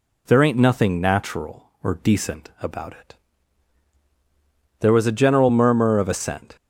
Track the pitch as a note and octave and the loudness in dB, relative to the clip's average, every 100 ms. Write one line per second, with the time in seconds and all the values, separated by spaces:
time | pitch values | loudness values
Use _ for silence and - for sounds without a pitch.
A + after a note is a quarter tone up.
0 | _ _ - B2 D3+ B2 B2+ B2 G#2+ F2 | _ _ 0 2 2 2 0 2 -2 0
1 | F#2 G2 - - D2+ - _ _ - E2 | 0 0 -4 -12 -12 -16 _ _ -8 -4
2 | - G#2 - D2+ - _ E2 D#2+ E2 - | -2 -2 -4 -12 -18 _ -12 -12 -16 -20
3 | _ - _ _ _ _ _ _ _ _ | _ -20 _ _ _ _ _ _ _ _
4 | _ _ _ _ _ _ _ _ A2 A2+ | _ _ _ _ _ _ _ _ 2 2
5 | A#2 A2 C3+ C#3 B2+ A#2 A#2+ A#2+ A2+ G#2+ | 0 0 2 4 2 2 2 2 2 0
6 | F#2 - - D2 - - | 0 -4 -8 -10 -16 -20